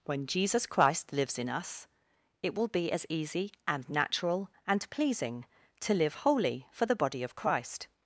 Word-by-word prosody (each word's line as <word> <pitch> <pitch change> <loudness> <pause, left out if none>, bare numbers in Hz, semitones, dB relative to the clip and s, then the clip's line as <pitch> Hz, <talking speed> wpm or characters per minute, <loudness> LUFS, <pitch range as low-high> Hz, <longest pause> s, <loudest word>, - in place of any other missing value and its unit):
When 140 -2 -3
Jesus 195 - +2
Christ 140 +2 +4
lives 140 -3 0
in 125 0 -3
us, - - -5 0.5
it - - -2
will 225 +3 +1
be 175 -6 -1
as 170 - -1
easy 160 +5 -3 0.2
and 135 -4 -1
natural 175 +6 +1 0.2
and 200 +1 +1
pleasing 220 - -1 0.4
to 215 - +2
live 155 -6 +2
wholly 235 - +2
for 235 - 0
the 250 - +4
body 135 - -1
of 125 -1 -6
Christ. - - -1
165 Hz, 170 wpm, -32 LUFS, 140-205 Hz, 0.5 s, Christ